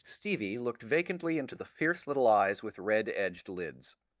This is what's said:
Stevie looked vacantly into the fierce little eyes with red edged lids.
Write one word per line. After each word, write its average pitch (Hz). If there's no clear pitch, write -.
Stevie 117
looked 120
vacantly 165
into 131
the -
fierce -
little 135
eyes 101
with 110
red 107
edged 92
lids. 82